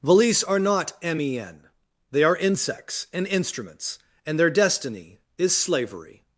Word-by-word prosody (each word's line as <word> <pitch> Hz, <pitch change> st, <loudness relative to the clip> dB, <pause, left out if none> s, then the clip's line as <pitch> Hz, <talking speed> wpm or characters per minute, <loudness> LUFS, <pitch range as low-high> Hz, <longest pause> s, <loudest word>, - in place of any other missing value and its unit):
Valise 200 Hz, +8 st, +6 dB
are 195 Hz, +1 st, 0 dB
not 195 Hz, -2 st, +1 dB
M 165 Hz, -2 st, -2 dB
E 135 Hz, -3 st, -3 dB
N: 85 Hz, -10 st, -13 dB, 0.5 s
they 145 Hz, +2 st, +2 dB
are 170 Hz, +4 st, +5 dB
insects 195 Hz, +2 st, -2 dB
and 180 Hz, +2 st, -4 dB
instruments, 190 Hz, -3 st, -4 dB, 0.3 s
and 155 Hz, +1 st, -3 dB
their 170 Hz, 0 st, +6 dB
destiny 110 Hz, -, 0 dB, 0.2 s
is 185 Hz, +1 st, +3 dB
slavery. 130 Hz, -9 st, -3 dB
170 Hz, 150 wpm, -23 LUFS, 135-190 Hz, 0.5 s, Valise